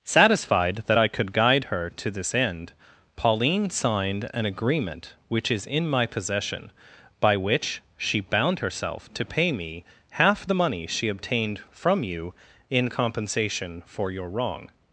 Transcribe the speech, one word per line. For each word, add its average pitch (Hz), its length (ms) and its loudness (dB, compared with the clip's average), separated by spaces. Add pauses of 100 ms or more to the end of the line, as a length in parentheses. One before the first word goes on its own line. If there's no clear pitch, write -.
Satisfied 110 840 4
that 110 120 6
I 110 120 4
could 98 240 -2
guide 123 320 4
her 87 240 -4
to - 220 -6
this 98 220 -6
end, 90 380 -2 (460)
Pauline 135 520 2
signed 101 640 -2
an 113 120 -2
agreement, 104 720 -2 (120)
which 113 240 -2
is 104 160 -2
in 160 220 -2
my 127 180 2
possession, 101 640 -4 (480)
by 107 160 6
which 101 480 -2 (140)
she - 240 -2
bound 123 400 0
herself - 520 -6
to - 120 -4
pay 170 260 0
me 85 340 -6 (260)
half 190 360 4
the 190 80 0
money 123 320 0
she - 220 -2
obtained 107 520 -2 (100)
from 185 320 0
you 87 300 -4 (380)
in 127 180 2
compensation 107 960 -2
for 95 260 -4
your 92 180 -6
wrong. 101 400 -6 (240)